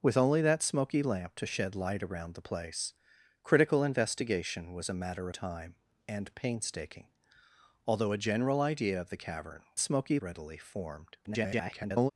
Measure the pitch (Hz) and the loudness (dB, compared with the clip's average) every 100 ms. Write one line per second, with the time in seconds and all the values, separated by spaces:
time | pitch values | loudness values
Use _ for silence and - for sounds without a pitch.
0 | 143 131 131 156 156 156 - 147 131 147 | 6 6 6 6 4 4 2 0 2 2
1 | 143 95 90 - 107 - 95 101 92 101 | 2 -2 -4 -8 -6 -2 -2 -2 -2 -2
2 | 90 87 85 87 - 90 85 - - _ | -4 -6 -8 -10 -6 -6 -6 -6 -8 _
3 | _ - _ _ - 147 151 147 143 127 | _ -20 _ _ 4 6 8 4 4 2
4 | 110 - 120 92 - - 85 87 85 90 | 0 0 0 0 0 -6 -8 -8 -4 -4
5 | 90 90 90 - 92 85 82 - _ _ | -4 -4 -6 -6 -6 -6 -10 -16 _ _
6 | - 104 98 - 127 113 - 87 76 - | -8 -6 -6 -4 -4 -2 -6 -6 -10 -12
7 | - _ _ - _ _ _ _ - 107 | -20 _ _ -20 _ _ _ _ 0 2
8 | 107 104 110 107 131 143 143 151 107 95 | 2 2 2 2 2 2 2 2 0 0
9 | 87 92 - 80 80 71 _ - - 139 | -4 -8 -6 -8 -8 -16 _ -6 0 0
10 | - 147 90 85 76 80 - 104 82 76 | 2 -2 -2 -8 -10 -12 -10 -8 -8 -10
11 | 80 - - 107 107 113 - - 104 104 | -14 -16 -6 -2 0 0 -4 -8 0 2
12 | 131 | 2